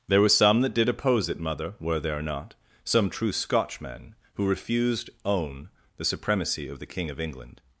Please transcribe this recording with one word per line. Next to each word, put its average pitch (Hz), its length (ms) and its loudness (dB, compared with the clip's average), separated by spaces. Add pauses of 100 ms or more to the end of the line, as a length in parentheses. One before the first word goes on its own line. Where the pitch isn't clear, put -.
"There 98 140 6
were 104 80 6
some 107 320 6
that 127 120 0
did 113 160 2
oppose 120 400 0
it, 82 100 -4
mother, 80 400 -4
were 80 200 0
there 76 220 -2
not? 76 340 -6 (280)
some 104 260 2
true 110 220 -2
Scotchmen 65 840 -4 (180)
who 101 140 -2
refused 117 640 0 (140)
own 78 460 -2 (280)
the - 80 -6
supremacy 87 640 -2
of 67 120 -10
the 76 60 -10
King 85 240 -6
of 71 100 -8
England?" 65 420 -8 (180)